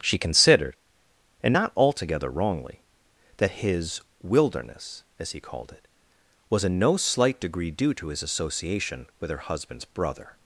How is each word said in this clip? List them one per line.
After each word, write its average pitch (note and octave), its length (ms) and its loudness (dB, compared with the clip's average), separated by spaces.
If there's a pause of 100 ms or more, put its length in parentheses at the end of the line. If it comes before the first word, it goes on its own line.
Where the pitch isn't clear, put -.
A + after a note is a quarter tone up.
She - 160 0
considered, D#2+ 580 6 (680)
and A#2 100 4
not F#3+ 240 2
altogether D#2+ 540 2
wrongly, D2 520 -4 (560)
that G2+ 140 2
his F2 500 -2 (220)
wilderness, F#2+ 800 0 (160)
as - 120 -6
he - 100 -10
called - 300 -12
it, - 160 -20 (640)
was G2+ 160 2
in F2+ 140 2
no C#3+ 180 4
slight C3 420 2
degree F2 320 -4
due C3+ 240 0
to - 140 -8
his D2 140 -6
association E2 840 -4 (120)
with E2 100 -6
her D2+ 80 -4
husband's D2 480 -8
brother. - 500 -6 (100)